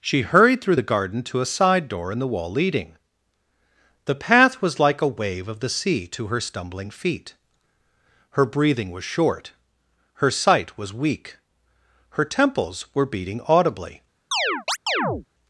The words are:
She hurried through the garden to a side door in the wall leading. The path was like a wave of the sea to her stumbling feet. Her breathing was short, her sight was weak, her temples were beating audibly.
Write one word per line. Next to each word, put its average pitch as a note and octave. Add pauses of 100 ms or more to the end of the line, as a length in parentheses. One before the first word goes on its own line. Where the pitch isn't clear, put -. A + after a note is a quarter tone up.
She C#3
hurried A#3
through F3+
the B2
garden G#2
to B2+
a B2+
side F#3
door F2+
in A#2+
the C3
wall F2+
leading. C#3+ (1080)
The C#3
path B3
was F3
like C#3+
a C#3
wave G2
of G#2+
the B2
sea A2+
to -
her A#2
stumbling F#2
feet. - (960)
Her C#3
breathing B2
was F2+
short, - (640)
her C#3
sight -
was G2
weak, C3 (760)
her D3+
temples C#3+
were C#3
beating G2
audibly. C3 (1500)